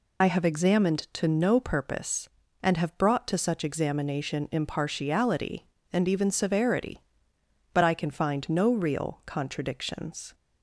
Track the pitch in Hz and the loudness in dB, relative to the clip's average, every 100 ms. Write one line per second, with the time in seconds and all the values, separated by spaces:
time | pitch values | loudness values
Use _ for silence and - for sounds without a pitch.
0 | _ _ 190 175 170 151 180 214 185 156 | _ _ 2 2 0 2 2 4 2 0
1 | - - 165 156 175 247 - 151 - - | -4 -2 0 2 4 2 2 -4 -4 -8
2 | - - - _ _ _ - 165 170 _ | -6 -8 -8 _ _ _ 0 2 -2 _
3 | 196 247 - 185 - 165 151 156 151 143 | 2 2 -2 -2 -2 -2 -4 -2 0 0
4 | 143 143 147 147 147 160 151 - 147 - | -2 -4 -4 -4 -2 -2 -2 -2 -4 -4
5 | 143 165 240 156 - - _ _ _ 175 | -2 0 0 0 -4 -8 _ _ _ 0
6 | 180 190 196 - 196 196 247 165 - - | 2 2 2 0 0 2 2 0 -4 -14
7 | _ _ _ _ _ _ _ 185 170 165 | _ _ _ _ _ _ _ 4 4 2
8 | 156 - 151 143 - 160 220 240 165 135 | -4 -2 -2 -2 0 2 4 2 0 -2
9 | - - - - 135 - 135 131 - - | -4 -8 -8 -6 -6 -6 -6 -6 -8 -8
10 | 160 - - _ _ _ | -10 -10 -16 _ _ _